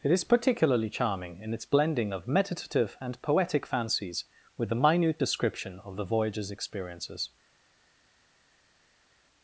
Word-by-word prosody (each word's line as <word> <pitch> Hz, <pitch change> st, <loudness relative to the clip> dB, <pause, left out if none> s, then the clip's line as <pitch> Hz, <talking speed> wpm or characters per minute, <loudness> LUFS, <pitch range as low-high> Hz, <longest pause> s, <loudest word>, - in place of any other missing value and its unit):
It 140 Hz, -, +2 dB
is 175 Hz, +2 st, +4 dB
particularly 160 Hz, -, +4 dB
charming 95 Hz, -7 st, -3 dB
in 110 Hz, +2 st, -6 dB
its 115 Hz, -, -7 dB
blending 140 Hz, -7 st, +3 dB
of 95 Hz, +3 st, -6 dB
meditative 175 Hz, -, 0 dB
and 125 Hz, -1 st, -7 dB
poetic 155 Hz, 0 st, +2 dB
fancies 110 Hz, -7 st, -1 dB, 0.3 s
with 115 Hz, -, -1 dB
the 115 Hz, -, 0 dB
minute 160 Hz, +5 st, +4 dB
description 110 Hz, -8 st, -1 dB
of 95 Hz, -1 st, -11 dB
the 105 Hz, 0 st, -4 dB
voyager's 110 Hz, 0 st, -1 dB
experiences. 90 Hz, -3 st, -6 dB
115 Hz, 125 wpm, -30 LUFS, 100-150 Hz, 0.3 s, is